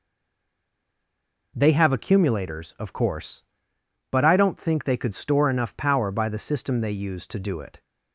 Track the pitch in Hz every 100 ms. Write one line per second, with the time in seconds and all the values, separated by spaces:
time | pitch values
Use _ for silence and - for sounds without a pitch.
0 | _ _ _ _ _ _ _ _ _ _
1 | _ _ _ _ _ - 143 151 160 131
2 | - 196 160 110 90 78 82 - 107 -
3 | 113 78 - - _ _ _ _ _ _
4 | _ 131 147 185 196 - 170 156 - 127
5 | 117 - - 143 143 127 117 - 147 139
6 | 104 101 110 104 - 147 - 123 110 101
7 | 98 92 - 110 95 82 67 - _ _
8 | _